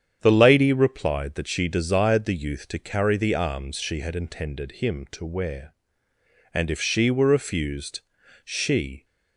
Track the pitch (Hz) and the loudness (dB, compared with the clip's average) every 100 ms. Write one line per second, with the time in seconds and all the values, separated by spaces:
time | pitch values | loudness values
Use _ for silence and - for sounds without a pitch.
0 | _ _ 110 110 123 139 139 131 131 - | _ _ 4 8 8 8 4 4 2 2
1 | 78 71 71 76 76 - 87 85 80 95 | -2 -2 -4 -8 -6 -2 0 0 0 2
2 | 107 110 110 90 73 71 - 82 - 104 | 4 2 0 -4 -4 -6 -8 -10 -6 -2
3 | 104 104 110 78 85 69 67 - - 80 | 0 2 0 0 -2 -4 -8 -8 -6 -6
4 | 80 85 85 - 78 69 69 - 117 76 | -4 -6 -8 -8 -8 -6 -10 -4 -4 -4
5 | 67 - 82 90 87 69 71 _ _ _ | -10 -12 -8 -6 -6 -8 -14 _ _ _
6 | _ _ _ _ _ 85 80 80 - - | _ _ _ _ _ -4 -2 -2 -2 2
7 | 120 127 135 143 - 90 73 71 - - | 2 4 4 2 0 -4 -4 -6 -10 -16
8 | _ _ _ - - - - 131 67 67 | _ _ _ -20 -12 -6 -2 -2 -2 -12
9 | _ _ _ | _ _ _